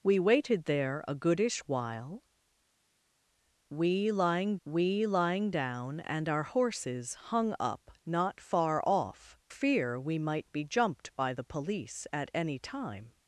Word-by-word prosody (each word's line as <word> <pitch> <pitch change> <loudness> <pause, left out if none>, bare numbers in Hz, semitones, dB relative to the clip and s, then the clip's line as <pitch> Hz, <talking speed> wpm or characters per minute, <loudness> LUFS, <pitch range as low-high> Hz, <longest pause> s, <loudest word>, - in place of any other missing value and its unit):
We 195 -1 +6
waited 225 - +5
there 145 -1 0
a 140 - -2
goodish 170 - +2
while, 125 - -4 1.5
we 180 +8 +2
lying 190 +1 +2
we 180 +8 +2
lying 190 +1 +2
down 130 -2 -3
and 155 -1 -3
our 150 0 +2
horses 140 - -1
hung 225 -2 0
up - - -3 0.2
not 175 +4 0
far 160 -4 +2
off 195 0 0
fear 240 - +1
we 160 +5 -2
might 155 0 -3
be 150 - -3
'jumped' 215 +4 0
by 130 -1 0
the 130 - -7
police 155 - -5
at 145 -1 -4
any 160 -4 -1
time. 115 - -9
165 Hz, 135 wpm, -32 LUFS, 140-200 Hz, 1.5 s, We